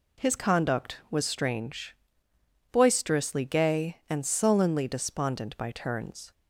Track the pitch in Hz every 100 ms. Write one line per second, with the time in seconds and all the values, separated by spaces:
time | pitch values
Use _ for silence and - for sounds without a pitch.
0 | _ _ 254 - - 175 151 127 - -
1 | _ 151 - - 135 117 117 - - _
2 | _ _ _ _ _ _ _ 240 254 -
3 | - 151 - 143 131 156 160 156 165 -
4 | _ 151 139 - 220 208 180 151 131 165
5 | - - 139 127 107 - 117 - 131 117
6 | 107 - - _